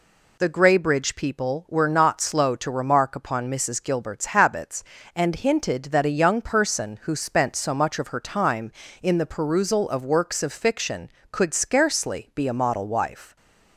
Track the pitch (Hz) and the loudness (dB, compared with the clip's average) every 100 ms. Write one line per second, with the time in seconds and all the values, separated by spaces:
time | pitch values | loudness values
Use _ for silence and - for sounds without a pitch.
0 | _ _ _ _ - 156 185 190 160 139 | _ _ _ _ -2 6 6 6 2 0
1 | 135 - 143 - 127 143 175 160 151 160 | -2 -4 -6 -4 -4 -4 -4 0 2 4
2 | 160 - - 156 139 123 - 127 131 143 | 4 2 -2 2 2 0 -4 -4 4 4
3 | 135 127 - 127 123 131 - 120 - 127 | 4 -4 -6 -4 -4 -4 -4 -6 -4 -4
4 | 110 101 - 208 175 82 - - - - | -4 -10 -2 4 4 2 -10 -14 -16 -20
5 | - - 170 160 262 302 240 127 139 147 | -12 -2 -2 0 0 0 0 -4 0 0
6 | 147 147 165 220 - 220 208 - 107 107 | 2 2 2 2 0 0 0 -2 -8 -8
7 | - 156 - 170 139 - - 135 156 - | -6 -6 0 0 0 -2 -4 0 0 -2
8 | - 123 - 208 175 113 113 - - - | -6 -8 -6 -2 0 -2 -6 -14 -20 -6
9 | 185 175 156 - 151 170 190 214 208 131 | 0 0 0 -4 0 0 2 0 0 -4
10 | 131 156 175 - 151 - 226 226 - 95 | 0 0 0 -4 -6 -2 -2 -2 -8 -8
11 | - _ _ - 180 - - 254 311 - | -10 _ _ -2 -2 0 0 2 2 0
12 | 135 95 - - 135 120 123 107 104 113 | -4 -6 -8 -4 -2 0 0 0 -2 -2
13 | 78 - - _ _ _ _ | -2 -6 -20 _ _ _ _